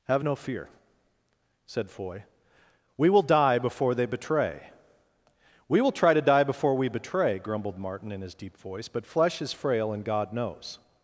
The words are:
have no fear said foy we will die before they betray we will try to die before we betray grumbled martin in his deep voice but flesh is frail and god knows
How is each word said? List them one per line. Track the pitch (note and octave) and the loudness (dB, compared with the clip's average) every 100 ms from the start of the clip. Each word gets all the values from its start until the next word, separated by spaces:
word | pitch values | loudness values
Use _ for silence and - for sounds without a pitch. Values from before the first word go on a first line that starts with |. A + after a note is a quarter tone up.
have | - C3+ | 0 0
no | D3+ C#3 | 0 -4
fear | - A2 C#2+ _ _ _ _ _ _ _ _ _ _ | -6 -8 -10 _ _ _ _ _ _ _ _ _ _
said | - G2 | -6 -6
foy | - F#2 F#2+ - _ _ _ _ _ _ - | -10 -10 -12 -18 _ _ _ _ _ _ 0
we | D#3+ | 4
will | G3+ | 6
die | D#3 D3+ C#3 B2 | 6 4 6 4
before | B2 - C3 B2 | 0 0 0 2
they | A#2+ | -2
betray | B2 - D#3 G#2 C#2+ - - _ _ _ _ _ _ _ _ _ | -4 -2 -2 -2 -4 -18 -20 _ _ _ _ _ _ _ _ _
we | E3 | 2
will | C4+ | 2
try | - E3+ | 4 4
to | D#3 | 6
die | C#3+ C#3 | 4 4
before | C#3+ C3 D3 C3+ | 4 0 0 2
we | B2+ | -2
betray | A2+ - F#3 D#3 F#2+ | -4 -6 -2 0 -2
grumbled | G#2+ G#2+ G2+ F#2 | -4 -6 -6 -8
martin | G2 G2 G#2+ | -10 -10 -10
in | G2 | -10
his | F#2 | -12
deep | - G2 _ | -14 -18 _
voice | F#2+ F#2+ A2+ | -14 -12 -8
but | A#2+ - | -10 -4
flesh | D#3+ E3+ - | 0 2 0
is | C#3 | -10
frail | - C#3+ A#2 A2 | -6 -2 -2 -2
and | G#2 | -4
god | G#2 G#2+ G2 | -4 -4 -2
knows | A2+ A2+ D#2 - - _ _ | -6 -8 -10 -16 -18 _ _